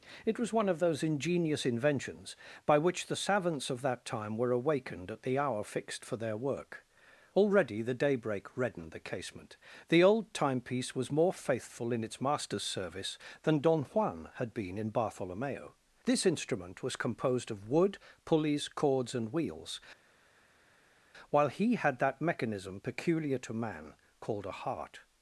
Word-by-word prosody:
It 225 +3 0
was 235 -4 -1
one 220 -3 +3
of 180 -4 +1
those 170 -3 +2
ingenious 155 0 +1
inventions 130 +1 0 0.3
by 150 - +8
which 180 +4 +1
the - - -2
savants 175 -10 +1
of 130 -3 -4
that 125 -3 -1
time 105 0 -5
were 125 +1 +1
awakened 125 - -1
at 110 - -11
the 130 +1 0
hour 140 -7 0
fixed - - -6
for - - -5
their 110 -1 -4
work. 135 +4 -5 0.5
Already 190 - +5
the 130 +3 -2
daybreak 120 -8 -1
reddened 85 -11 -3
the - - -11
casement. - - -10 0.3
The 170 +2 +9
old 215 +2 +6
timepiece 125 -3 -1
was 130 0 -3
more 165 +6 +5
faithful 120 0 -3
in 115 -2 -1
its 110 - -8
master's 130 -7 -1
service - - -4 0.2
than 155 -2 +4
Don 160 -3 +4
Juan 205 - -1
had 125 -5 -5
been 100 -3 -6
in 110 0 -3
Bartholomeo. 110 +2 -4 0.3
This 245 -2 +4
instrument 95 - -1
was 130 - -3
composed 120 0 -1
of 105 -1 -9
wood, 185 +8 +4 0.3
pulleys, 155 -3 +2
cords 130 -5 +1
and 115 -3 -3
wheels, 80 - -4 1.5
while 145 0 +6
he 210 - +2
had 145 -8 +1
that 135 -1 +2
mechanism 105 - -2
peculiar 155 - -1
to 120 - -9
man, 110 -3 -7 0.2
called - - -5
a - - -6
heart. - - -7
135 Hz, 160 wpm, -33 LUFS, 115-160 Hz, 1.5 s, The